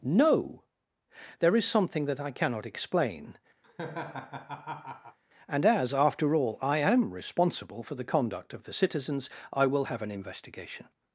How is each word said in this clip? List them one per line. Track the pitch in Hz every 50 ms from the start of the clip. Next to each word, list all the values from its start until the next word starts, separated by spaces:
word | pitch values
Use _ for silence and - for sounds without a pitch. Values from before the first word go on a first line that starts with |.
No! | - 123 160 214 294 320 262 139 76 67 - - _ _ _ _ _ _ _ _ _ _ - - - - - _
There | 170 170 196
is | 233 -
something | - - 214 190 156 - 156 147
that | 139 139 131
I | 139 143
cannot | 127 - 170 139 120 110 104
explain, | 110 - - - - - 175 147 113 87 73 76 - - - _ _ _ _ _ _ _ - 165 143 151 165 143 - - 131 - - 143 135 - - 175 - - 151 147 - - - - - - 113 _ _ _ _ _ - -
and | - 156 143 151
as, | 214 233 180 131 117
after | 139 135 143 147 - - 156 143 156
all, | 156 131 113 107 -
I | 131 139 147 156
am | 147 175 240 254 220 101
responsible | 90 90 - - - - 175 175 - - 104 - - 117
for | 117 - 147
the | 123 123
conduct | - - 151 123 110 98 87 - _ -
of | 107 -
the | - -
citizens, | - 190 180 - 147 131 - 143 139 131 - - - - -
I | - 135 139
will | 131 135 143 135
have | - 143 110
an | 110 104
investigation." | 104 98 92 95 92 - - - - - 87 - - - - _ _ _ _ _